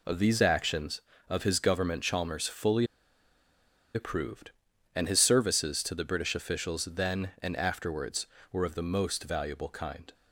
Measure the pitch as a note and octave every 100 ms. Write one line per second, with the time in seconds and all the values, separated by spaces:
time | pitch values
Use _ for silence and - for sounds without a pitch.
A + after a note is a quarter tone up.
0 | - F2 G#2+ A2+ G2 D#2 - D#2+ D2+ -
1 | _ - _ F#2 G2+ F#2 - F#2 F2+ E2
2 | - F#2 E2+ D#2 - - G#2+ A2 A#2+ _
3 | _ _ _ _ _ _ _ _ _ A2+
4 | - E2+ C#2+ - - _ _ _ _ F2+
5 | E2+ F#2+ - B2+ G2+ - D#2 D2 - E2+
6 | E2+ F2+ E2+ E2+ - E2 F2+ D#2+ - E2
7 | F#2 F#2 F#2+ - F#2 E2+ F2+ - F2+ D2+
8 | C2+ - - - - F#2 F2 E2+ E2+ G2
9 | F#2 - - D#2+ D2 C#2 - - D#2+ C#2+
10 | - _ _